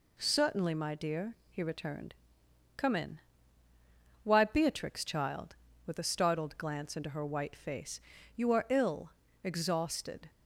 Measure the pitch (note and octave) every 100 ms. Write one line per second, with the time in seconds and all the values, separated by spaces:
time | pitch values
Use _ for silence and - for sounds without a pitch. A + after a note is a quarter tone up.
0 | _ _ - - D4 G3+ F3 D#3 D3+ D3+
1 | D#3 D#3 G#3 A3+ _ - E3 D#3 D#3 C#3+
2 | - - _ _ _ _ _ - C#4 F#3+
3 | C#3+ D#3 _ _ _ _ _ _ _ _
4 | - - G#3+ G#3+ G#3+ D4+ D#4 - - -
5 | - D#3 C#3 D3 - - - - - D#3+
6 | E3 - F3 E3 D3+ - D#3 D3 D3 D#3+
7 | D3+ D3 D3 D3 C#3+ - - C3+ - -
8 | - - - - A#3+ A3+ - C4+ A3+ D3
9 | E3 _ _ _ F#3 E3 E3 E3 E3 -
10 | - - D#3+ _